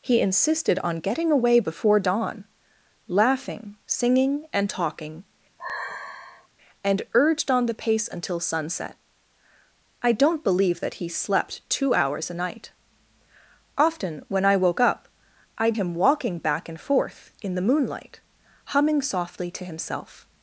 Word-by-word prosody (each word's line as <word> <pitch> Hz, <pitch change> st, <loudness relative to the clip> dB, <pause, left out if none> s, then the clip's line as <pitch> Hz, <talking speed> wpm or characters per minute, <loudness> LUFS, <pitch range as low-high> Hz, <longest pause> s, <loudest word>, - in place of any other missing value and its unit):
He 240 Hz, -3 st, +3 dB
insisted 305 Hz, -, +3 dB
on 170 Hz, -1 st, -3 dB
getting 245 Hz, -, -1 dB
away 240 Hz, -4 st, +5 dB
before 210 Hz, +2 st, +2 dB
dawn, 200 Hz, +2 st, -2 dB, 0.6 s
laughing, 215 Hz, +1 st, 0 dB
singing, 265 Hz, +4 st, +2 dB
and 200 Hz, 0 st, 0 dB
talking, 160 Hz, -1 st, -5 dB, 1.6 s
and 195 Hz, 0 st, +1 dB
urged 295 Hz, +4 st, +3 dB
on 250 Hz, -1 st, +3 dB
the 230 Hz, -, -2 dB
pace 220 Hz, -1 st, 0 dB
until 175 Hz, 0 st, -5 dB
sunset. 160 Hz, 0 st, -1 dB, 1.1 s
I 240 Hz, -1 st, +4 dB
don't 300 Hz, +7 st, +2 dB
believe 185 Hz, -3 st, +1 dB
that -, -, -4 dB
he 170 Hz, -2 st, -7 dB
slept -, -, -1 dB
two 275 Hz, -3 st, +1 dB
hours 145 Hz, +5 st, 0 dB
a -, -, -7 dB
night. 180 Hz, +6 st, -6 dB, 1.0 s
Often, 280 Hz, -, 0 dB
when 195 Hz, 0 st, 0 dB
I 200 Hz, 0 st, +6 dB
woke 180 Hz, 0 st, +1 dB
up, 245 Hz, -, +2 dB, 0.5 s
I'd 225 Hz, 0 st, +1 dB
him 190 Hz, -6 st, -3 dB
walking 240 Hz, -, +2 dB
back 155 Hz, 0 st, -2 dB
and 165 Hz, 0 st, -10 dB
forth 280 Hz, -1 st, -2 dB
in 195 Hz, -3 st, -4 dB
the 180 Hz, +3 st, -1 dB
moonlight, 280 Hz, +2 st, -1 dB, 0.5 s
humming 290 Hz, +1 st, +2 dB
softly 180 Hz, -6 st, -2 dB
to 185 Hz, -, -8 dB
himself. 165 Hz, -3 st, -6 dB
205 Hz, 135 wpm, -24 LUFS, 175-255 Hz, 1.6 s, I